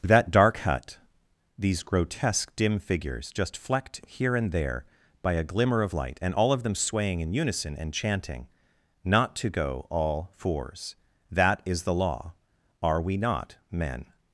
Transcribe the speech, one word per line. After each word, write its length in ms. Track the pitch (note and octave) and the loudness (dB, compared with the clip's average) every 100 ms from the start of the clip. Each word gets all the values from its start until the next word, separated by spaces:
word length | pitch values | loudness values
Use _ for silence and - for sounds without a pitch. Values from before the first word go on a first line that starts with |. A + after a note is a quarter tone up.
That 300 | F#2 A2+ - | 8 6 8
dark 260 | G2+ G#2+ - | 8 6 6
hut, 400 | F#2+ C2 - - _ _ _ _ _ - | -2 -2 -4 -20 _ _ _ _ _ -2
these 260 | G2 F2 | 0 0
grotesque 720 | - F#2 E2+ - B2+ - - | 0 0 0 -2 -2 -2 -6
dim 240 | - G#2+ G#2 | -2 0 0
figures, 520 | - F2 D2 A#1+ - | -2 -4 -2 -8 -8
just 240 | - F#2+ | -4 -4
flecked 460 | - - C3 - - - | -6 -4 -4 -4 -18 -18
here 280 | - B2+ | -4 0
and 160 | B2 A2 | 0 0
there 340 | F2 C#2 B1 - _ _ _ | -2 -2 -6 -10 _ _ _
by 120 | F#2 | -2
a 100 | E2+ | 0
glimmer 400 | D#2 F#2+ B2 A#2 | 0 0 2 2
of 100 | G#2 | 0
light, 260 | E2 B1+ C#2 | -2 -6 -4
and 120 | F#2 | -4
all 180 | F#2 A#2 | 2 2
of 120 | C3+ | 2
them 100 | A#2 | -2
swaying 460 | G2 - A2 G2+ E2+ | -4 -2 -2 -2 -2
in 140 | D#2+ | -2
unison 420 | A2+ D#3 F#2 D#2 C#2+ | -2 -2 -4 -8 -6
and 160 | D#2 | -6
chanting, 560 | - A2 G2 - B1+ - _ _ _ _ _ | -4 -2 -2 -4 -12 -12 _ _ _ _ _
"Not 320 | F#2 G#2+ B2+ - | 2 2 2 -2
to 140 | A2 | -4
go 360 | F2 C#2+ C2 - | -2 -2 -4 -4
all 420 | E2 D#2 D2+ F2 _ | -2 0 -2 -6 _
fours; 600 | F#2+ D2+ B1 - - - _ _ _ | -4 -2 -6 -12 -16 -16 _ _ _
that 320 | E2 F#2 G#2 - | 4 4 2 -2
is 160 | F2 | -2
the 100 | - | 0
Law. 400 | F2 F#2 B1 E2 - _ _ _ _ | 0 0 -2 -10 -18 _ _ _ _
Are 200 | E2 D#2+ | 0 2
we 160 | E2+ G2 | 0 -2
not 400 | A#2 E2 - - _ | 0 -2 -6 -16 _
Men? 360 | F2 D#2 B1 - _ _ | -4 -4 -6 -12 _ _